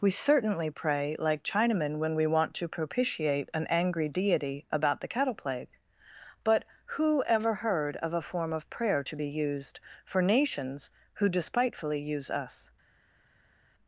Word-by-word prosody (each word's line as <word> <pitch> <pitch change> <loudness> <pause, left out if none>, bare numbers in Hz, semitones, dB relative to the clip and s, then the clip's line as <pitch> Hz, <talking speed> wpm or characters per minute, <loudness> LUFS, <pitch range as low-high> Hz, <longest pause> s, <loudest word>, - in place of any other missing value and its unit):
We 200 - +5
certainly 205 - +5
pray 145 -1 -1
like 155 -1 0
Chinamen 200 -9 +1
when 160 0 -1
we 155 0 +2
want 160 0 +2
to 170 - -1
propitiate 155 - -1
an 160 0 -2
angry 170 -2 +1
Deity 145 -5 0
about 150 -1 +2
the - - -7
cattle 260 -1 0
plague; 130 -7 -5 0.8
but 220 0 +3 0.2
who 305 -3 +1
ever 225 0 +3
heard 185 -9 -1
of 165 - -4
'a 170 -1 -2
form 165 -2 -3
of 160 -1 -4
prayer 205 -11 0
to 150 - -6
be 150 0 -3
used' 145 -2 -3 0.3
for 185 - +1
nations 180 - +2 0.2
'who 205 -1 +2
despitefully 175 -4 +1
use 145 -1 -2
us.' - - -3
160 Hz, 150 wpm, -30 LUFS, 150-205 Hz, 0.8 s, We